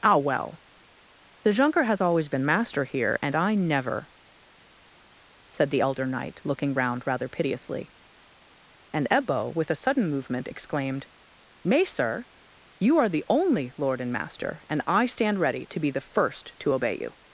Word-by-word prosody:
"Ah, - - +8
well! - - -1 0.8
the 215 - +6
Junker 295 +9 +5
has 220 -6 +1
always 170 -4 +3
been 135 -2 -1
master 150 - +2
here, 130 -2 0
and 145 - -1
I 175 +7 +3
never!" 145 - 0 1.4
said - - +1
the - - +1
elder 130 -1 0
knight, 130 -1 -5
looking 140 -1 -1
round 125 -1 -1
rather 130 -1 -1
piteously; - - -4 1.0
and - - 0
Ebbo, 165 - +1
with 160 -1 -1
a 160 - -1
sudden 260 - +2
movement, 130 -3 -4
exclaimed, 135 -2 -5 0.6
"Nay, 375 - +5
sir, - - -1 0.5
you 270 - +5
are 240 - +6
the 155 -6 -1
only 280 - +3
lord 135 -3 -1
and 120 -1 -4
master, 120 - -5
and 155 0 -1
I 205 +7 +4
stand 215 -5 +1
ready 170 - 0
to 185 - -7
be 145 -3 0
the 135 +1 -3
first - - -2
to - - +1
obey - - 0
you." - - -8
150 Hz, 165 wpm, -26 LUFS, 135-210 Hz, 1.4 s, Ah